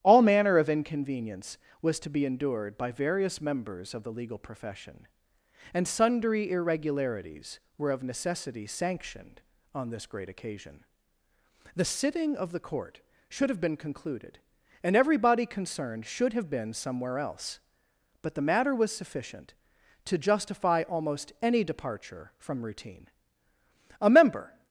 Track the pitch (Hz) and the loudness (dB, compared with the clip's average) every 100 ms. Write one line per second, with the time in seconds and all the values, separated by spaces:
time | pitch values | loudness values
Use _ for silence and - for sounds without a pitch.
0 | 190 240 220 202 202 175 151 151 143 151 | 10 10 10 6 6 4 4 0 -2 -4
1 | 139 131 113 95 - - _ _ 165 156 | -4 -4 -6 -8 -12 -16 _ _ -2 -2
2 | 156 147 139 127 143 117 104 104 123 117 | -4 -2 0 0 -2 -2 -4 -6 -6 -2
3 | 143 190 190 - 147 139 107 90 95 120 | -2 0 -2 -2 -4 -4 -6 -10 -10 -10
4 | 110 113 117 110 - 110 110 98 - - | -8 -8 -8 -10 -12 -10 -10 -10 -16 -20
5 | - _ _ _ _ _ - 175 180 - | -20 _ _ _ _ _ -6 -4 -2 2
6 | 226 240 226 214 208 180 170 160 151 143 | 2 2 0 0 0 0 0 0 0 -2
7 | 131 107 85 78 - - _ - 147 135 | -2 -4 -8 -14 -16 -20 _ -4 -2 -2
8 | 127 120 180 175 - 120 104 - 180 180 | -4 -4 -4 -4 -8 -10 -10 -4 -4 -4
9 | - - 90 - _ _ _ 139 120 113 | -10 -16 -18 -20 _ _ _ -8 -6 -8
10 | - 107 95 95 117 104 - 71 _ _ | -8 -10 -10 -10 -10 -10 -14 -20 _ _
11 | _ _ _ _ _ _ - - 180 - | _ _ _ _ _ _ -12 -4 -4 0
12 | 277 330 311 285 180 170 - 143 87 - | 0 0 -2 -2 -4 -6 -4 -6 -6 -14
13 | _ _ _ - 240 208 170 151 156 139 | _ _ _ -2 -2 0 -2 -2 -8 -8
14 | 160 120 - - _ _ _ _ 175 208 | -6 -8 -10 -20 _ _ _ _ 2 4
15 | 277 294 240 233 240 - 185 - 131 113 | 4 4 4 4 0 -4 -6 -6 -6 -6
16 | 110 - 247 226 170 135 110 110 131 127 | -10 -2 0 0 -4 -4 -4 -6 -6 -4
17 | 127 127 131 - - - _ _ _ _ | -4 -4 -4 -6 -12 -14 _ _ _ _
18 | _ _ 156 - 143 196 269 254 214 - | _ _ -6 -2 2 4 2 2 0 0
19 | 180 143 - 98 71 _ _ _ _ _ | -8 -8 -8 -14 -18 _ _ _ _ _
20 | - 175 190 208 - 202 180 170 165 170 | -4 0 4 2 2 -2 2 2 2 -2
21 | 156 143 - - 233 240 170 151 139 104 | -2 -4 -6 -2 2 2 2 -4 -6 -8
22 | - 87 78 _ - 135 113 104 117 90 | -10 -18 -18 _ -8 -6 -6 -10 -16 -18
23 | - _ _ _ _ _ _ _ _ - | -20 _ _ _ _ _ _ _ _ 2
24 | 208 277 285 - - - _ | 10 10 10 4 -12 -20 _